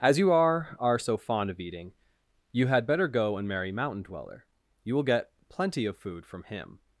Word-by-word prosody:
As 140 - +6
you 190 -1 +5
are 165 -1 +4
are 120 0 +3
so 115 -1 -1
fond 105 -3 -2
of 90 - -15
eating, 90 0 -11 0.6
you 125 +1 +2
had 125 -3 +3
better 170 +6 +3
go 110 - 0
and 100 +1 -5
marry 95 -1 -3
Mountain 100 0 -4
Dweller. - - -14 0.4
You 120 +4 -3
will 145 - +2
get 125 -4 +1 0.2
plenty 180 - -3
of 105 - -4
food 85 -4 -12
from - - -15
him.' - - -13
120 Hz, 205 wpm, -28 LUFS, 100-145 Hz, 0.6 s, As